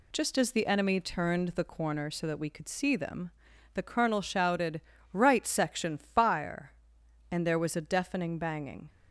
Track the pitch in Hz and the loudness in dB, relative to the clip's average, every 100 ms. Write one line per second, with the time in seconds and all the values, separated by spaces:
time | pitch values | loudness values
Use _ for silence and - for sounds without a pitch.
0 | _ - 302 - 240 226 - 202 196 190 | _ -4 0 2 2 2 2 2 2 0
1 | - - 170 175 175 175 170 - 160 151 | -2 -2 0 2 0 -2 -6 -4 -4 -2
2 | 147 - 160 147 151 - 156 - 285 233 | -6 -6 -6 -4 -6 -8 -12 -4 0 0
3 | - - 175 _ - - - - - 240 | -2 -6 -10 _ -20 -20 -10 -10 -4 0
4 | 233 208 - 202 180 175 165 160 - - | 2 0 -2 0 2 2 -2 -4 -14 -20
5 | - 185 277 247 - - 165 - 170 151 | -10 4 6 6 2 2 0 0 -4 -6
6 | - - 226 165 147 - 139 - _ _ | 2 4 4 2 -4 -12 -16 -20 _ _
7 | _ _ - 175 170 165 165 175 156 185 | _ _ -4 0 2 2 0 -2 0 0
8 | 180 190 170 165 165 151 135 - 156 - | 0 -4 -4 -2 -4 -4 -8 -12 -16 -20
9 | - | -20